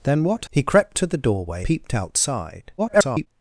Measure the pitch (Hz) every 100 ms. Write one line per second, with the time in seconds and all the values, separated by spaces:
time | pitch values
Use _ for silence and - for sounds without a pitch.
0 | - 147 165 226 - 151 - 202 - -
1 | 180 160 120 98 87 85 90 160 - 117
2 | 90 - - 123 80 - - - 220 208
3 | 143 123 - _